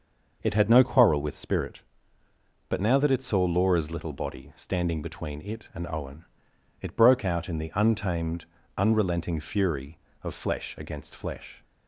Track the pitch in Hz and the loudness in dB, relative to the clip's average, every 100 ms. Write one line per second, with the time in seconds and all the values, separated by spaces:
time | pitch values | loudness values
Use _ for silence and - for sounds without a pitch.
0 | _ _ _ _ 110 104 101 120 127 - | _ _ _ _ -2 2 6 6 6 6
1 | 107 73 73 - - 92 69 - _ _ | 6 4 -2 -6 -2 -2 -2 -8 _ _
2 | _ _ _ _ _ _ _ 92 104 135 | _ _ _ _ _ _ _ -2 0 2
3 | 139 131 - 101 90 85 92 87 76 82 | 2 0 0 2 2 2 2 2 0 -6
4 | 82 71 71 67 69 - - 90 87 80 | -6 -6 -6 -6 -16 -18 -4 0 0 -2
5 | 76 - 78 73 95 110 - 85 82 80 | -4 -6 -8 -6 -8 -10 -10 -8 -4 -4
6 | 69 73 - _ _ _ _ _ 90 - | -6 -12 -18 _ _ _ _ _ -10 4
7 | 113 131 95 85 87 80 82 98 110 107 | 6 6 0 -2 -2 -4 -2 2 2 2
8 | 98 85 82 85 - _ _ - 104 107 | 0 0 -2 -4 -8 _ _ 0 2 2
9 | 92 87 87 80 - 101 95 71 69 - | 2 0 -2 -4 -2 0 0 0 -8 -16
10 | _ _ 87 - 107 69 - - 80 76 | _ _ -8 -4 -4 -4 -6 -10 -8 -8
11 | - - 90 69 - - _ _ | -8 -8 -6 -6 -12 -20 _ _